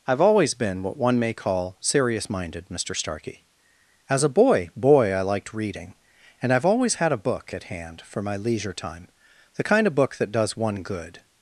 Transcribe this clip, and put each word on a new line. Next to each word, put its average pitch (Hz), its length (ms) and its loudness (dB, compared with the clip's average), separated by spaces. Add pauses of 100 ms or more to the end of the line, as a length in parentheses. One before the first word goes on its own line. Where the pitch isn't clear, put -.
'I've 131 140 2
always 196 320 4
been 95 280 -2
what 95 160 -6
one 123 220 2
may 113 140 0
call 92 460 -4
serious 120 500 0
minded, 87 420 -6
Mister - 240 -6
Starkey. - 500 -8 (640)
As 139 140 2
a 151 60 2
boy 139 460 4
boy 127 360 6
I 95 100 0
liked 98 320 -2
reading, 101 400 -6 (480)
and 127 100 0
I've 127 140 2
always 226 300 2
had 165 160 0
a 120 120 -2
book 101 320 -4
at 92 120 -10
hand 82 380 -12
for - 200 -8
my 101 140 -4
leisure 104 360 -4
time 87 360 -12 (480)
the - 80 -4
kind 214 240 2
of 143 80 0
book 139 200 2
that 101 140 -4
does 110 260 -2
one 104 280 -4
good. 85 380 -10 (200)